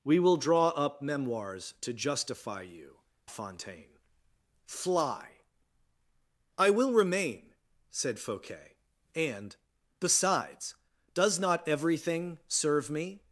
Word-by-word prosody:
"We 155 +5 +5
will 180 0 +6
draw 165 +2 +4
up 145 -2 -2
memoirs 115 -10 -5
to 120 - -5
justify 125 -5 -4
you," 90 -2 -20 0.3
Fontaine. - - -13 0.7
"Fly!" 170 -6 -2 1.2
"I 195 +2 +6
will 250 +5 +4
remain," 185 - +1 0.4
said - - -3
Fouquet. - - -10 0.4
"And, 105 -12 -4 0.4
besides, - - +2 0.4
does 190 +1 +3
not 175 -3 +1
everything 165 +2 -1
serve 150 -3 +2
me?" 175 +7 -6
155 Hz, 100 wpm, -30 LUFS, 140-175 Hz, 1.2 s, will